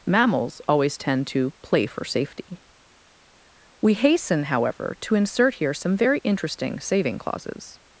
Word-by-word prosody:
Mammals 225 +2 +2
always 145 -1 +2
tend 135 -1 -1
to 130 0 -1
"play - - +2
for - - -9
safety." - - -5 1.2
We 215 - +5
hasten, 210 - +2
however, 135 -4 -2
to 220 - 0
insert 235 +5 +3
here 145 -3 -2
some 180 +5 -1
very 255 +8 +3
interesting 195 -7 -3
saving 195 0 -1
clauses. - - -9
190 Hz, 135 wpm, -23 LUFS, 145-225 Hz, 1.2 s, We